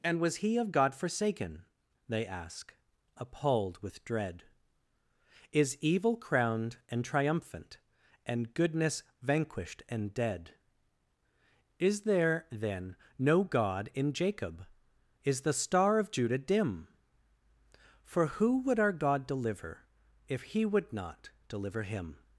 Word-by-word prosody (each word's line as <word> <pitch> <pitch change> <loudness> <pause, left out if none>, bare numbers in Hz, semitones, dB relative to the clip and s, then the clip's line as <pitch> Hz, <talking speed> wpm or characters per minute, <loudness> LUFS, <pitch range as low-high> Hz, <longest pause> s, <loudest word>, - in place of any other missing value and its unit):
And 170 0 +2
was 170 -1 +1
he 215 +3 +1
of 235 -4 0
God 135 -4 +4
forsaken? 175 - -2 0.5
They 110 0 -1
ask, 90 -5 -10 0.4
appalled 110 - -1
with 100 - -11
dread; 100 -7 -4 1.1
Is 145 -2 +3
evil 195 +10 +3
crowned 115 - +1
and 120 0 -2
triumphant, 150 +4 -1 0.5
And 120 -1 -3
goodness 160 -2 +1 0.2
vanquished 140 - -2
and 105 -4 -4
dead? 100 -8 -3 1.2
Is 200 +4 +3
there, 165 -6 +3
then, 100 -5 -5 0.2
no 155 +8 +6
God 105 - 0
in 140 +2 0
Jacob? 110 - -3 0.6
Is 140 -2 +1
the 150 0 +2
star 195 +7 +5
of 215 -1 +1
Judah 125 - +1
dim? 135 - 0 1.1
For 170 -2 +1
who 235 +8 +3
would 255 -4 +2
our 205 -1 +5
God 140 -4 +1
deliver, 115 - -4 0.5
If 130 - -4
he 215 +11 0
would 205 - +1
not 90 -6 -9 0.2
deliver 105 +2 -5
him? 95 -8 -8
135 Hz, 125 wpm, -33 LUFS, 110-175 Hz, 1.2 s, no